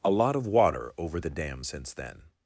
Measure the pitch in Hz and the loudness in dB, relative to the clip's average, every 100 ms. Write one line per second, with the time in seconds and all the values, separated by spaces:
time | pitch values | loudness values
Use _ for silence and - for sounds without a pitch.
0 | 95 101 120 143 113 113 95 67 60 - | 2 4 2 0 2 6 6 4 -8 -8
1 | 85 85 82 71 76 65 64 73 65 - | -6 -4 -4 -6 -8 -8 -10 -10 -12 -12
2 | 64 50 - _ | -12 -14 -20 _